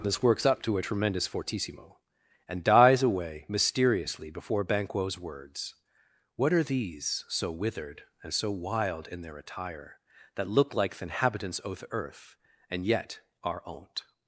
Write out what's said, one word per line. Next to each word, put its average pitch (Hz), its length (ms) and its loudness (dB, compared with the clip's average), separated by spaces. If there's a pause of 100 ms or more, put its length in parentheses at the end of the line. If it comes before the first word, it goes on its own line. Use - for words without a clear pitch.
This 101 200 -2
works 120 240 4
up 135 160 2
to 104 160 0
a 95 40 0
tremendous 101 460 -2
fortissimo, - 720 -8 (480)
and 87 160 -6
dies 123 400 8
away 87 460 0
mysteriously 101 800 0
before 101 320 -2
Banquo's 95 560 -2
words: 71 560 -12 (640)
What 147 160 2
are 170 100 4
these, 107 640 -4
So - 240 -4
withered 82 540 -6 (180)
and 82 100 -8
so - 160 -2
wild 95 600 -2
in 87 140 -8
their 80 140 -10
attire, 82 640 -10 (380)
That 98 100 -2
look 120 260 4
like 98 240 0
th' - 60 -10
inhabitants 101 640 -2
o' 95 100 -6
th' - 160 -14
earth, - 460 -8 (340)
And 90 160 -2
yet 110 320 0 (240)
are 85 220 -4
on't? 82 400 -12 (220)